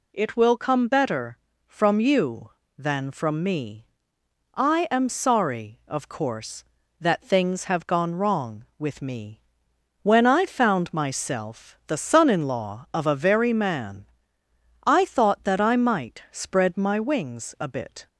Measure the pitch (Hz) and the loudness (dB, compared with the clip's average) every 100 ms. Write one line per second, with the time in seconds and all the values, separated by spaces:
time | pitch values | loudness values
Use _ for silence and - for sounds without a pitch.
0 | _ - 214 - 233 233 - 254 240 269 | _ -6 -4 2 2 2 2 0 2 2
1 | 277 147 120 113 _ _ _ - 208 208 | 2 -2 -6 -14 _ _ _ 2 2 4
2 | 240 285 143 117 107 _ _ - 147 139 | 2 2 0 -4 -16 _ _ -8 -4 -4
3 | 135 - 160 151 185 175 113 107 _ _ | -6 -4 -2 -2 -2 -4 -6 -12 _ _
4 | _ _ _ _ _ - 277 320 349 254 | _ _ _ _ _ -2 0 0 0 0
5 | 254 - 269 233 165 117 104 110 _ 151 | -2 0 2 2 2 -4 -10 -18 _ -8
6 | - - 143 110 - - _ _ _ _ | -8 -6 -4 -4 -10 -16 _ _ _ _
7 | 170 160 - 190 180 185 - 175 - 175 | 0 0 0 0 0 -4 -2 -4 0 -2
8 | 170 170 208 180 120 107 - _ 151 - | 0 -2 -2 -2 -4 -12 -18 _ -8 -6
9 | 135 123 104 110 _ _ _ _ _ _ | -8 -8 -12 -16 _ _ _ _ _ _
10 | 196 226 240 294 392 - 233 190 175 160 | 4 6 6 4 0 0 2 2 -2 -4
11 | 143 - - 123 107 - - _ - 156 | -4 -4 -6 -6 -8 -14 -20 _ -8 -6
12 | - 311 311 185 143 123 104 107 - 170 | 2 4 6 2 0 -4 -6 -10 -8 -2
13 | 151 139 180 214 240 220 202 156 104 98 | -2 0 2 2 2 0 -2 -4 -6 -12
14 | 104 _ _ _ _ _ _ _ - 311 | -20 _ _ _ _ _ _ _ 2 2
15 | 381 - 208 - - 190 214 247 240 196 | 2 2 2 2 -2 0 2 2 2 0
16 | 117 - - - - 190 185 190 196 208 | -6 -14 -18 -14 -2 2 2 0 -2 -2
17 | 220 294 139 120 - - 143 123 - - | -2 -4 -4 -10 -14 -10 -8 -8 -10 -18
18 | - | -20